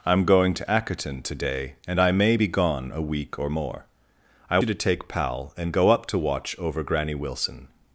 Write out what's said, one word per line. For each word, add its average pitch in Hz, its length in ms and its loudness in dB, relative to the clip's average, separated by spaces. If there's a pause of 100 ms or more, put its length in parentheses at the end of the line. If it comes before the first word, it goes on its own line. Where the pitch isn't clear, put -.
"I'm 90 200 4
going 92 300 6
to - 140 -8
Ackerton 85 520 -4
today 67 540 -6 (120)
and 90 120 0
I 92 120 4
may 104 260 4
be 104 120 2
gone 78 480 0
a 80 60 -4
week 76 380 -4
or 71 100 -2
more. 73 360 -4 (640)
I 90 120 4
you 113 60 2
to 107 80 0
take - 320 0
Pal 67 500 -4
and 87 160 -2
go 92 160 6
up 117 180 4
to 104 100 -2
watch 73 400 -2
over 80 240 -2
Granny 76 340 -2
Wilson." 65 520 -6 (280)